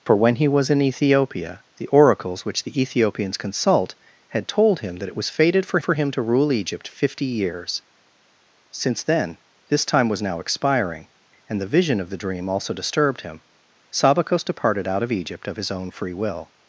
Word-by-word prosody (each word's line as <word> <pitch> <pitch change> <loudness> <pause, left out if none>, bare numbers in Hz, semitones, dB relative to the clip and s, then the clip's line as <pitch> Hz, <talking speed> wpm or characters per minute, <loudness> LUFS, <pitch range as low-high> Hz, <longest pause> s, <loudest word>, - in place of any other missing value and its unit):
For - - +5
when 115 +3 +4
he 150 - +3
was 140 -1 +2
in 145 -1 +4
Ethiopia 135 - +1
the - - -8
Oracles 140 -10 +5
which - - -2
the 145 - -5
Ethiopians 110 -6 0
consult 100 -1 +1 0.3
had - - -4
told 210 -4 +4
him 95 -5 -8
that 100 0 -7
it - - -16
was 105 - -2
fated 175 +4 +3
for 185 -3 +1
for 170 +3 0
him 150 -3 -1
to 130 - -2
rule 130 +5 +2
Egypt 100 -9 -4
fifty 140 0 -3
years: 95 -8 -3 0.9
since - - -2
then - - 0 0.3
this 145 +1 +2
time 125 - +3
was 105 -1 -2
now 95 -5 -3
expiring, 100 - -1 0.4
and 105 - -3
the 95 - -5
vision 155 - +2
of 90 -2 -8
the 95 -3 -8
dream 95 -1 -5
also 95 +1 -3
disturbed 145 -4 0
him, - - -13 0.5
Sabacos 175 +5 +3
departed 105 - -1
out 95 +3 -1
of 120 - -3
Egypt 95 -8 -5
of - - -8
his - - -4
own 95 -1 -7
free 90 - -8
will. 105 +2 -6
120 Hz, 190 wpm, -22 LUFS, 95-145 Hz, 0.9 s, For